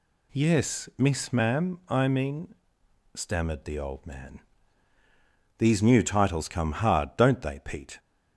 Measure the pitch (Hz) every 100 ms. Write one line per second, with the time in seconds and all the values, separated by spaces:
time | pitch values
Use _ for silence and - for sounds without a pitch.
0 | _ _ _ 135 151 160 - - - -
1 | 135 131 - 120 113 135 180 175 - 127
2 | 135 131 135 147 180 - _ _ _ _
3 | _ - - 87 82 76 - 73 69 69
4 | - 67 65 71 _ _ _ _ _ _
5 | _ _ _ _ _ _ 113 104 110 123
6 | 90 104 98 82 - 90 80 76 110 80
7 | 73 - 127 127 73 71 - 76 67 -
8 | _ _ _